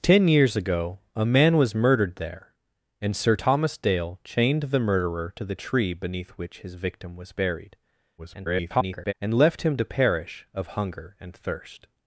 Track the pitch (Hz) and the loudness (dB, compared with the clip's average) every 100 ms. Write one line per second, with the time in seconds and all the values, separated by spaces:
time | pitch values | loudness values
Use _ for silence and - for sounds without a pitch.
0 | - 196 185 151 135 117 92 87 85 95 | 6 6 6 6 4 2 -2 -2 -2 -8
1 | _ - 110 131 160 165 127 107 123 127 | _ -2 2 6 6 4 2 2 2 2
2 | 98 90 82 85 - _ _ _ _ _ | 0 -2 -10 -10 -18 _ _ _ _ _
3 | 104 101 117 107 131 143 156 - 107 90 | -6 0 0 2 2 2 0 -2 0 0
4 | 85 92 - - 120 151 139 135 110 95 | -2 -10 -6 0 2 0 0 0 2 0
5 | 87 85 85 - 98 95 - 131 95 87 | 0 -4 -8 -8 -8 -8 -2 0 0 -4
6 | 90 90 90 - 87 - 92 90 92 - | -6 -6 -10 -10 -12 -10 -14 -6 -8 -6
7 | 87 87 90 - 95 82 101 - _ _ | -14 -14 -12 -4 -2 -2 -10 -20 _ _
8 | _ - 82 - 92 90 87 123 95 90 | _ -18 -16 -10 -4 -4 0 -2 -2 -4
9 | - - 104 117 156 - 165 131 110 - | -6 -4 -2 4 2 2 -2 -2 -4 2
10 | 123 85 76 - _ 98 92 - 98 90 | 2 2 -6 -18 _ -10 -8 -4 -6 -6
11 | 82 _ 87 - - 82 - - _ _ | -16 _ -16 -10 -8 -8 -10 -20 _ _